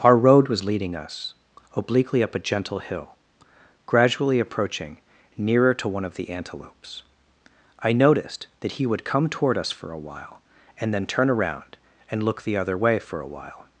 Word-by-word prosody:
Our 125 0 +10
road 135 +3 +8
was 110 -7 -1
leading 100 -3 -3
us 80 -1 -9 0.4
obliquely 130 0 +1
up 110 - -4
a - - -2
gentle - - -3
hill, - - -10 0.7
gradually 125 +2 +4
approaching 115 - -4 0.4
nearer 120 +4 +4
to - - -5
one 100 -1 -4
of 90 -2 -8
the - - -8
antelopes. 90 -1 -12 0.8
I 115 - +3
noticed 140 +5 +3
that - - -5
he 135 - -2
would 110 -3 -2
come 145 +4 +1
toward 140 -5 0
us - - -3
for 80 - -8
a 80 - -10
while 75 -2 -15 0.4
and 110 - -2
then 100 -2 -2
turn 130 +6 +1
around 95 - -2 0.3
and 110 -1 -3
look 110 0 -2
the 105 -2 -3
other 95 -1 -2
way 115 +3 +3
for - - -8
a - - -11
while. - - -15
115 Hz, 180 wpm, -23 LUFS, 95-130 Hz, 0.8 s, Our